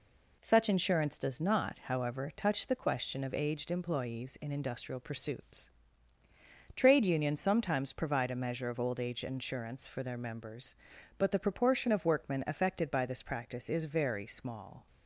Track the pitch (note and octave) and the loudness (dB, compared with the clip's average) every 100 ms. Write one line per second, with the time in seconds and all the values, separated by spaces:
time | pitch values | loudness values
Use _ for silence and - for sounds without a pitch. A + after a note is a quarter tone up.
0 | _ _ _ _ - A3+ A3 F#3+ - E3+ | _ _ _ _ 4 4 6 2 4 2
1 | D3 - C#3 B2+ E3+ G#3 G2 - - B2+ | 2 0 -2 0 2 2 0 -8 -4 -2
2 | B2 B2+ C#3+ - G#3 G#3 - B3+ - C3+ | -2 -4 -8 0 0 0 -2 0 0 -2
3 | - C3+ C3+ - D3 D3+ - F3+ F3 D3 | -4 -4 -2 -2 -2 -2 -2 -4 0 -2
4 | B2 A#2 C3 - D3 C#3+ C3+ B2 - C3 | -2 -6 -8 -8 -4 -2 -2 -4 -6 -8
5 | - - - B2+ - - - _ _ _ | -6 -4 -4 -6 -8 -8 -8 _ _ _
6 | _ _ _ - - - - - B3+ C#4+ | _ _ _ -20 -20 -20 -14 6 8 8
7 | G3 D#3+ D3 D3+ G3 A3 G#3 C#3+ C#3 - | 6 4 2 2 4 2 2 0 -2 -4
8 | D3+ C#3 B2+ B2+ B2 A#2+ B2 A#2+ B2 B2 | 0 0 0 -2 -2 -2 -4 0 -2 0
9 | B2 A#2+ - C3 - C3 A2+ C3 - - | -4 -4 -4 -4 -4 -6 -6 -6 -6 -4
10 | B2+ B2 A#2+ A2+ A2 A2+ - - - - | -4 -4 -6 -6 -10 -10 -10 -12 -18 -20
11 | - - G3 G3 G3+ - B3 C4 A#3+ G#3 | -20 0 2 2 0 2 2 4 2 2
12 | E3 D3+ - C3+ - D#3 F#3 - D#3+ C3+ | 4 2 0 -2 -2 0 0 0 0 0
13 | B2+ B2+ - B2 A#2 A#2+ - D#3+ D#3 D#3+ | 0 -4 -4 -6 -4 -8 -2 -2 0 0
14 | C#3 G#2 G2 - B2+ A2+ G2 - - - | 0 -2 -4 -6 -6 -8 -12 -16 -20 -20